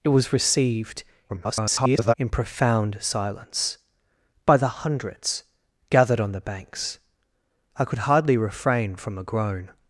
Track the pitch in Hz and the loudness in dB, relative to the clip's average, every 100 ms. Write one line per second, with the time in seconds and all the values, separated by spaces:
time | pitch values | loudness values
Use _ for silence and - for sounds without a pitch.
0 | 151 135 127 127 - - 131 113 110 - | 6 4 4 0 2 2 0 -2 -6 -12
1 | - _ _ 92 - - 107 - 127 131 | -18 _ _ -8 -4 -2 -2 0 2 2
2 | 110 117 120 - 113 - 123 113 107 101 | 2 0 0 -2 -4 0 2 2 0 -4
3 | - 110 101 98 - - - - _ _ | -6 -4 -4 -8 -10 -6 -6 -8 _ _
4 | _ _ _ _ - 143 131 - 156 139 | _ _ _ _ 4 4 4 -2 -4 -4
5 | 101 - - - _ _ _ _ _ 131 | -6 -8 -8 -8 _ _ _ _ _ 4
6 | 123 113 104 98 - 98 - - - - | 6 2 0 -4 -8 -12 -14 -10 -10 -12
7 | _ _ _ _ _ _ _ - 131 113 | _ _ _ _ _ _ _ -6 -4 -2
8 | 104 147 156 123 107 - 139 123 107 92 | 2 2 4 2 0 -2 0 0 -2 -6
9 | - 95 92 110 107 95 92 _ | -10 -10 -4 -2 -2 -4 -10 _